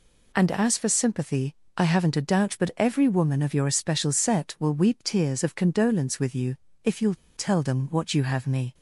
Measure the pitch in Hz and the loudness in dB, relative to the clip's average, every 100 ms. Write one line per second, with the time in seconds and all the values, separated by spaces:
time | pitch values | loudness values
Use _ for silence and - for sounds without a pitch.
0 | _ _ _ 202 180 - 226 - 220 - | _ _ _ 2 2 2 0 0 0 0
1 | 240 202 156 139 135 - - - 175 175 | 0 -2 -2 -2 -2 -8 -12 -2 2 4
2 | 175 147 143 190 202 - 175 - 233 254 | 2 0 0 0 0 -2 -4 0 0 2
3 | 277 185 156 139 147 143 139 - - 156 | 2 2 2 0 0 0 0 -2 -2 -2
4 | 151 143 - 202 - - 151 147 202 240 | 0 0 0 0 -2 -4 -2 2 2 0
5 | - 202 151 131 165 - 180 185 233 208 | -2 0 0 0 -4 0 0 2 2 0
6 | 131 - 135 127 127 131 - - - - | -2 -2 -2 -2 -4 -6 -14 -4 -4 0
7 | 220 180 _ - - 185 135 131 135 160 | -2 -2 _ -8 0 0 0 -2 -2 -4
8 | 160 151 131 131 135 131 123 _ | 0 -2 0 -2 -2 -2 -4 _